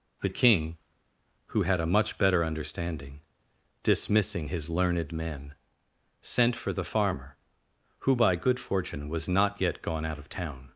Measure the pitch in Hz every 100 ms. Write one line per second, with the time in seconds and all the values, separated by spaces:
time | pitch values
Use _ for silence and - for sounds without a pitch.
0 | _ _ 98 - 123 95 80 80 _ _
1 | _ _ _ _ _ 110 87 90 82 101
2 | 104 - 95 90 80 78 76 - 85 78
3 | 69 69 _ _ _ _ _ _ - 98
4 | - 104 - 90 73 82 76 82 90 87
5 | 78 80 82 73 69 - _ _ _ _
6 | _ _ - - 120 117 - 90 85 110
7 | 101 73 69 - _ _ _ _ _ _
8 | - 123 107 90 127 123 - 95 - 73
9 | 73 82 78 92 101 - 90 - - 80
10 | 80 71 71 - 82 67 65